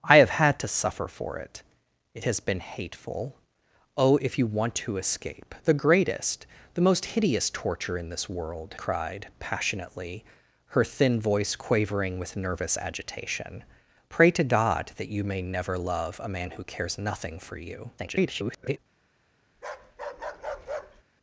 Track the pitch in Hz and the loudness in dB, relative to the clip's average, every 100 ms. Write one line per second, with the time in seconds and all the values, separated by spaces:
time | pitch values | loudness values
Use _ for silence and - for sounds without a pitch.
0 | - 151 117 - 151 135 - - 104 - | 10 10 10 6 4 4 -4 -2 -2 -2
1 | 90 - - - - - _ _ _ _ | -8 -6 -8 -8 -10 -16 _ _ _ _
2 | _ 113 127 107 - 92 - - 90 - | _ -6 -4 -2 -2 -4 -4 -8 -8 -10
3 | - 85 131 - _ _ _ _ _ - | -8 -6 -6 -10 _ _ _ _ _ 2
4 | 135 139 127 - 117 104 113 - - 95 | 6 6 2 0 0 2 0 -2 -4 -4
5 | - - 78 73 - - - 151 143 180 | -2 -4 -6 -12 -16 -4 0 2 6 4
6 | 160 - - - - - - - 180 185 | 4 0 -4 -6 -12 -20 -10 2 4 4
7 | - 240 214 107 - - 101 85 - 90 | 0 0 2 2 0 -2 -4 -2 -4 -4
8 | 82 85 - 90 80 85 80 - - 87 | -4 -8 -6 -6 -6 -8 -10 -6 -4 -2
9 | 82 98 - _ - - - 101 87 - | -4 -8 -12 _ -6 -2 -2 -4 -8 -10
10 | 87 98 - - _ _ _ 135 113 - | -8 -10 -14 -20 _ _ _ 2 2 4
11 | 135 120 104 104 104 - - 110 104 101 | 4 4 2 2 0 -4 2 2 2 0
12 | 95 92 90 104 92 87 85 - 85 - | -2 -4 -6 -4 -4 -4 -2 -2 -4 -8
13 | - - - - - 107 - - _ _ | -10 -10 -8 -6 -8 -12 -16 -20 _ _
14 | _ - 170 175 135 113 113 - - - | _ 6 6 6 4 4 4 2 -4 -10
15 | 98 104 101 95 90 92 92 92 90 85 | -6 -2 -2 -2 -2 -4 -2 -4 -2 -2
16 | 82 - 107 92 90 - - - 87 - | -4 -6 -8 -6 -6 -8 -12 -6 -6 -4
17 | 101 - 82 80 - 80 87 - 123 - | -4 -6 -8 -10 -12 -12 -12 -12 -14 -12
18 | - - 190 - - - - - _ _ | -4 0 0 0 -6 -6 -6 -6 _ _
19 | _ _ _ _ _ _ - - - - | _ _ _ _ _ _ -14 -14 -20 -12
20 | 571 - - - - 554 - 571 - - | -12 -8 -10 -10 -10 -10 -8 -10 -10 -20
21 | _ _ | _ _